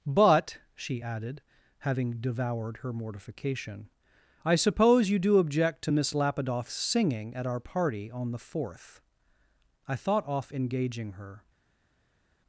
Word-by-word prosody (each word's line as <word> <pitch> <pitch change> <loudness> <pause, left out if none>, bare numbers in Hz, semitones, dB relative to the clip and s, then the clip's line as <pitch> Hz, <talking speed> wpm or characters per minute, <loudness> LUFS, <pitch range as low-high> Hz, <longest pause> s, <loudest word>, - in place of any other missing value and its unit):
"But;" 155 +2 +6 0.2
she 125 -5 -6
added, 115 +4 -7 0.4
having 125 -4 -2
devoured 120 -3 -3
her 125 -2 -7
mortification, 110 0 -7 0.6
"I 170 +2 +5
suppose 220 +4 +6
you 205 0 +3
do 200 +2 +6
object 165 -1 +1
to 150 - -1
Miss 150 -1 +2
Lapidoth's 140 -4 -1
singing 125 - 0
at 125 0 -5
our 125 -1 -3
party 120 - -3
on 125 -1 -5
the 120 - -6
fourth? 110 - -9 0.9
I 135 - -3
thought 205 - 0
off 140 -2 -4
engaging 125 -5 -3
her. 100 +1 -16
130 Hz, 130 wpm, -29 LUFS, 115-155 Hz, 0.9 s, But